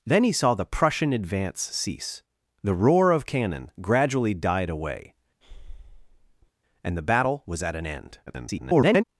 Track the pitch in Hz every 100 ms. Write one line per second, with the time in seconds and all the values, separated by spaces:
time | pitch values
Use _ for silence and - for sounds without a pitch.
0 | - 190 247 175 135 107 92 - 156 -
1 | 151 123 87 95 95 - - - - -
2 | - - _ _ _ _ 101 87 117 175
3 | 185 165 - 135 107 73 64 - 95 120
4 | 143 131 113 92 90 92 87 78 78 65
5 | - _ _ _ _ - - - - -
6 | - _ _ _ _ _ _ _ - 85
7 | 78 117 131 143 - 85 85 82 80 71
8 | - - - 64 62 98 131 165 147 262
9 | -